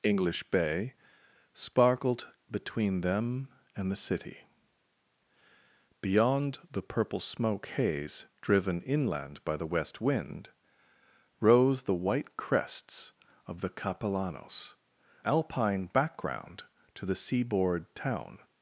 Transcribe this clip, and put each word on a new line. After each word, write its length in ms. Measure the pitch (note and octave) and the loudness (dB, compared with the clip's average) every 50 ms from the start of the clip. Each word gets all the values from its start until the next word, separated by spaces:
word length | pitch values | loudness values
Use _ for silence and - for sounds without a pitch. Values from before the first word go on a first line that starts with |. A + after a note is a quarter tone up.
| - | 4
English 460 | G#2+ G#2 G2 F#2 F2 E2+ - - _ | 4 2 4 2 2 0 -2 -4 _
Bay 460 | - F2+ E2 D2+ D#2 F2 G#2+ B2+ - _ _ - - _ _ _ _ _ _ _ _ | 2 2 2 2 0 -2 -4 -6 -10 _ _ -20 -20 _ _ _ _ _ _ _ _
sparkled 760 | - - - _ B2+ B2 B2 B2+ B2 - C3 B2 A#2+ - - _ _ _ _ | -10 -10 0 _ 6 6 6 6 2 0 -2 -2 -2 -6 -16 _ _ _ _
between 520 | - - - - - A#2+ G#2+ G2+ F#2+ F2+ | -8 -6 -6 -4 -2 0 0 2 2 2
them 520 | F2 F2+ F#2 G#2 A#2 A#2+ B2 C3 C3 C3 - _ _ _ _ | 2 2 0 0 0 -2 -4 -6 -6 -10 -14 _ _ _ _
and 160 | - F#2+ F#2+ | -4 -2 -2
the 100 | G2 - | -2 -2
city. 380 | - - F#2+ - - - - - - _ _ _ _ _ _ _ _ _ _ _ _ _ _ _ _ _ _ _ _ - - _ _ _ _ _ _ _ _ _ | -2 -2 -2 -4 -4 -10 -16 -16 -20 _ _ _ _ _ _ _ _ _ _ _ _ _ _ _ _ _ _ _ _ -20 -20 _ _ _ _ _ _ _ _ _
Beyond 560 | - G2 F#2+ G#2 A2+ B2+ C3+ C#3 C#3+ C#3+ C3+ - - - | -2 2 4 4 4 4 2 2 0 -4 -6 -8 -16 -8
the 100 | - G2 | -8 -8
purple 380 | - _ - A#2+ G#2+ - - F#2+ | -6 _ -2 -2 0 0 -2 -6
smoke 480 | - - - - A#2 A2+ G#2 G2 - | -6 -6 -4 0 0 0 0 -2 -6
haze 580 | - - - B2+ F#2+ D#2 D2 D2 D2 - - - _ _ _ | -6 -2 0 0 0 0 -2 -4 -6 -8 -8 -10 _ _ _
driven 400 | - - G2+ G2 F2+ G2 F2 E2+ | 2 4 4 4 4 2 -4 -4
inland 600 | F#2 A#2 C#3 D3+ C#3 G#2+ D#2+ C#2+ C#2 C#2+ D2 - _ | -2 -2 0 0 0 0 -2 -4 -6 -8 -12 -6 _
by 100 | D#2+ D#2 | -4 -2
the 120 | D#2 E2+ | -2 -2
west 340 | D#2+ E2+ E2 D2+ - - - | -2 -2 -2 -2 -2 -8 -4
wind 480 | A2 C3+ C#3+ G#2+ D2 - - - - - _ _ _ _ _ _ _ _ _ _ _ _ _ _ _ _ _ _ | -2 0 0 0 -2 -6 -10 -12 -14 -16 _ _ _ _ _ _ _ _ _ _ _ _ _ _ _ _ _ _
rose 440 | - G#2+ A#2+ B2 B2+ C3+ C3+ C3 - | 6 8 8 8 8 4 2 0 0
the 180 | - F#2+ F2 | -2 -2 0
white 340 | F2+ F#2 A2 C#3+ - - _ | 2 0 0 0 -2 -6 _
crests 760 | - - - C3+ G2 - - - - - - - - - - _ _ - _ - _ _ | -10 -2 0 0 0 0 -2 -8 -8 -6 -6 -8 -8 -8 -12 _ _ -20 _ -20 _ _
of 160 | - F#2 F2 | -12 -8 -6
the 80 | F#2+ F#2 | -6 -6
Capilanos, 1040 | _ - - G2 F#2 - A2+ G#2 G2 F#2+ F#2+ F2+ D2+ - - - - - - - - _ _ _ _ _ _ _ _ - - | _ -4 -4 -4 -4 -2 -2 -2 -2 -2 -2 -4 -6 -10 -14 -12 -12 -12 -12 -12 -18 _ _ _ _ _ _ _ _ -4 0
Alpine 600 | G#2 C3 D#3+ D#3 - - C3 A2+ G#2 G2 F#2+ F#2 | 2 2 2 0 0 -2 0 2 2 2 0 -2
background 800 | F2+ - C3 D3 D#3+ - - - D2 B1+ G#1 - - F#2 G2+ - _ _ _ _ _ _ | 2 2 2 2 2 -4 -6 -6 -6 -6 -6 -10 -14 -16 -16 -18 _ _ _ _ _ _
to 100 | - G2+ | -8 -2
the 100 | F#2 F#2 | -2 -2
seaboard 800 | - - - C3 B2 A#2+ A#2+ A2 F#2+ F#2 F2+ F2 F2 E2 _ _ | -2 0 0 0 0 0 2 2 2 2 2 2 0 -4 _ _
town. 460 | - - C#3 A#2 D#2+ G#1+ G1+ - - - _ _ _ | -8 -4 -4 -4 -4 -6 -10 -16 -20 -20 _ _ _